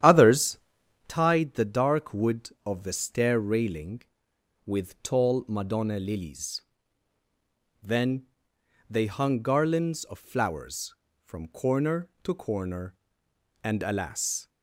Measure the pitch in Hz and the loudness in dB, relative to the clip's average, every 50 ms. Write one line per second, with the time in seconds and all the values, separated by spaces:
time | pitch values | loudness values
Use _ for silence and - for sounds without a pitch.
0 | - 156 175 160 123 110 127 151 - - - - _ _ _ _ _ _ _ _ | 10 10 10 12 10 10 8 6 0 -4 -6 -10 _ _ _ _ _ _ _ _
1 | _ - - 160 165 165 170 165 160 139 _ - 110 104 104 123 127 139 151 156 | _ -10 -4 0 2 2 2 2 0 -2 _ -2 -2 0 0 0 2 2 2 0
2 | 151 - - 101 110 117 117 117 - - - _ _ 101 101 92 98 95 90 - | -2 -6 -4 -2 0 0 0 -2 -8 -18 -20 _ _ -8 -8 -6 -6 -8 -6 -6
3 | - - _ 123 120 120 120 117 104 101 110 113 117 107 85 78 76 87 110 123 | -8 -6 _ 0 2 2 2 0 0 0 0 0 0 -2 -4 -6 -8 -10 -12 -14
4 | - _ _ _ _ _ _ _ _ _ _ _ _ - 101 98 92 - - _ | -16 _ _ _ _ _ _ _ _ _ _ _ _ -2 -2 -2 -2 -4 -14 _
5 | - - 131 127 123 123 127 131 - - 107 104 101 98 113 110 110 107 104 101 | -8 -2 0 2 2 2 2 0 -2 -4 -6 -4 -4 -2 -2 -2 -2 -2 -2 -4
6 | 95 98 107 101 90 76 69 71 - - - - _ _ _ _ _ _ _ _ | -4 -4 -4 -4 -6 -10 -10 -12 -12 -10 -10 -12 _ _ _ _ _ _ _ _
7 | _ _ _ _ _ _ _ _ _ _ _ _ _ _ _ _ - 98 113 120 | _ _ _ _ _ _ _ _ _ _ _ _ _ _ _ _ -6 -2 0 0
8 | 123 127 131 131 - _ _ _ _ _ _ _ _ _ _ _ _ _ 107 113 | 0 0 -2 -4 -8 _ _ _ _ _ _ _ _ _ _ _ _ _ -2 -2
9 | 113 104 98 - 139 139 135 117 113 131 131 147 156 160 165 165 170 165 160 - | -2 -2 -2 -2 0 0 0 0 0 0 0 2 2 2 0 0 -2 -2 -4 -6
10 | - - - - - - - 131 113 95 80 71 62 - 73 - - - - _ | -10 -14 -14 -16 -16 -6 -2 -2 0 0 -2 -8 -12 -12 -12 -12 -12 -12 -14 _
11 | _ _ _ _ _ - - 85 82 80 - - - 127 131 135 147 156 165 170 | _ _ _ _ _ -14 -12 -12 -12 -14 -10 -4 0 0 0 2 0 0 -2 -4
12 | 175 _ _ _ _ - 180 180 - - 107 98 92 92 90 90 90 92 - _ | -6 _ _ _ _ -6 -6 -6 -4 -4 -4 -4 -4 -6 -6 -8 -8 -12 -14 _
13 | _ _ _ _ _ _ _ _ _ _ _ _ - 110 107 101 92 98 104 98 | _ _ _ _ _ _ _ _ _ _ _ _ -4 -4 -2 -2 -2 -2 -2 -4
14 | 90 73 - - - - - - - _ _ _ | -4 -6 -8 -6 -6 -6 -6 -8 -10 _ _ _